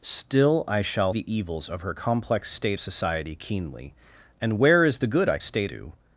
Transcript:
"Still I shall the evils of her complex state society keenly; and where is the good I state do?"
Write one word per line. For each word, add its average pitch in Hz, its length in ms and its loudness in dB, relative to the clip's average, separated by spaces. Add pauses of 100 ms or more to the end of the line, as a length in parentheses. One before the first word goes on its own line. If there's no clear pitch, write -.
"Still 143 640 4
I 104 140 0
shall 95 320 2
the 101 220 -4
evils 82 380 -4
of 85 120 -8
her 85 120 -6
complex 113 580 -2
state 101 280 -2
society 80 560 -2
keenly; 71 580 -8 (460)
and 110 200 0
where 165 260 6
is 147 140 0
the 127 80 0
good 147 200 2
I 76 160 0
state 101 280 -2
do?" 57 260 -12 (240)